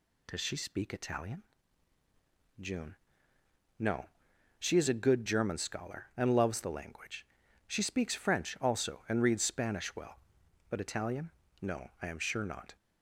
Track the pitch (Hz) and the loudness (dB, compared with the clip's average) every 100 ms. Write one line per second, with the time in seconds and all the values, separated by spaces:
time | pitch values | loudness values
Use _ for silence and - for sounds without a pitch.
0 | _ _ - 90 - 143 - - 107 101 | _ _ -10 -6 -4 -4 -4 -4 -4 -6
1 | - - 87 160 - _ _ _ _ _ | -6 -6 -6 -10 -12 _ _ _ _ _
2 | _ _ _ _ _ - 92 92 78 - | _ _ _ _ _ -14 -6 -6 -6 -14
3 | _ _ _ _ _ _ _ _ 110 71 | _ _ _ _ _ _ _ _ 0 0
4 | - _ _ _ _ _ - 175 139 117 | -6 _ _ _ _ _ 4 4 6 4
5 | 131 127 104 110 107 85 - - 90 - | 6 4 4 2 2 0 -4 -8 -10 -12
6 | - - 123 120 117 113 92 73 - - | -10 0 4 6 4 2 -4 -6 -10 -16
7 | - - - _ _ _ _ - 202 - | -14 -16 -16 _ _ _ _ -2 0 0
8 | 226 - - 151 95 - 131 113 - 73 | 0 0 2 2 0 0 0 2 -4 -8
9 | - 113 120 113 - - 113 98 - - | 0 4 6 4 0 0 -2 -2 -4 -8
10 | 78 - _ _ _ _ _ 107 101 113 | -12 -16 _ _ _ _ _ -6 -4 -4
11 | 110 131 165 _ _ _ 98 73 67 _ | -2 -4 -6 _ _ _ -6 -6 -10 _
12 | 90 82 - 113 104 67 - - _ _ | -8 -4 -4 -2 -4 -8 -12 -20 _ _